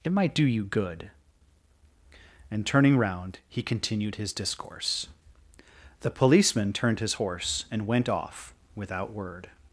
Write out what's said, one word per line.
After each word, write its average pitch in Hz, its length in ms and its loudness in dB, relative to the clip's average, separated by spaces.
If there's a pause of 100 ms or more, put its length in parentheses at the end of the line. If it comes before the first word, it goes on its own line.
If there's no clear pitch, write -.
It 160 80 -2
might 190 220 2
do 156 100 4
you 117 200 2
good"; 95 460 -2 (1400)
and 107 160 -4
turning 139 320 6
round 92 420 -2 (100)
he - 120 -6
continued 107 540 -4
his 104 180 -6
discourse. - 760 -6 (920)
The - 80 -2
policeman 131 640 4
turned 113 260 0
his 110 160 -2
horse - 580 -4
and 110 160 -4
went 120 200 2
off - 460 -6 (220)
without 95 380 -6
word. 92 360 -10 (240)